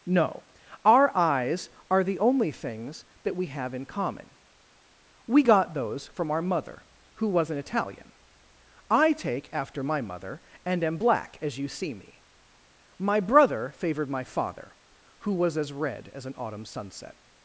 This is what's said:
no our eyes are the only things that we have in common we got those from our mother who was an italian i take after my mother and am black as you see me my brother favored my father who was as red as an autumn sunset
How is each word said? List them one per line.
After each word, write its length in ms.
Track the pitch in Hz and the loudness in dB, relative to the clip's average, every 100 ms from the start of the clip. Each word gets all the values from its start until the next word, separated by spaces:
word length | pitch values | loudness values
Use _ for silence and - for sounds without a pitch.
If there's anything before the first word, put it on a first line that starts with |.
no 380 | - 180 147 - - - - - | 2 2 2 -2 -16 -20 -20 0
our 300 | 208 247 277 | 6 8 6
eyes 540 | 202 165 139 123 180 - - _ | 4 4 2 0 -2 -6 -20 _
are 120 | 190 | 2
the 160 | 185 196 | 2 2
only 320 | 226 269 180 | 2 4 0
things 520 | - 139 110 120 160 - _ | -2 -8 -8 -10 -12 -20 _
that 120 | 202 180 | -4 -4
we 120 | 175 | -4
have 260 | 139 127 | -4 -6
in 100 | 127 | -8
common 460 | 135 202 175 101 - _ _ _ _ _ _ _ _ _ - | -8 -4 -4 -6 -16 _ _ _ _ _ _ _ _ _ 2
we 180 | 269 | 4
got 320 | 247 202 175 | 6 6 4
those 320 | 147 113 127 - | -4 -4 -6 -10
from 240 | - 156 | -6 -2
our 120 | 156 | -2
mother 420 | 175 175 - - - _ _ - | -2 -2 -4 -16 -20 _ _ -6
who 120 | 220 | 0
was 220 | 175 160 | 0 0
an 80 | 143 | -4
italian 540 | - 233 98 87 - _ _ _ _ _ _ - _ | -4 -4 -6 -10 -20 _ _ _ _ _ _ -20 _
i 220 | 233 320 | 4 4
take 380 | 311 165 123 - | 2 -2 -4 -4
after 300 | 156 135 - | -6 -6 -6
my 200 | 135 156 | -2 -2
mother 380 | 107 90 95 143 - - | -4 -8 -10 -12 -16 -10
and 200 | 180 180 | -4 -2
am 140 | 160 160 | -2 0
black 420 | 233 151 - - | 2 2 -2 -8
as 180 | 156 127 | -8 -6
you 100 | 139 | -8
see 260 | - 175 | -6 -8
me 280 | 104 85 - _ _ _ _ _ _ _ - | -8 -16 -20 _ _ _ _ _ _ _ -6
my 220 | 196 214 | -2 0
brother 520 | 185 277 269 117 127 | 4 6 6 2 -4
favored 360 | - 170 147 139 | -4 -4 -2 -2
my 120 | 135 | -4
father 520 | 127 - 107 85 - - _ _ _ _ | -4 -4 -4 -6 -18 -20 _ _ _ _
who 140 | 208 | -4
was 240 | 185 175 151 | 0 0 0
as 140 | 139 | -6
red 380 | 143 147 107 101 | -4 -6 -6 -12
as 120 | 131 127 | -12 -12
an 80 | - | -10
autumn 300 | 113 107 110 | -10 -10 -10
sunset 500 | 123 101 - 76 - _ _ | -10 -12 -14 -18 -20 _ _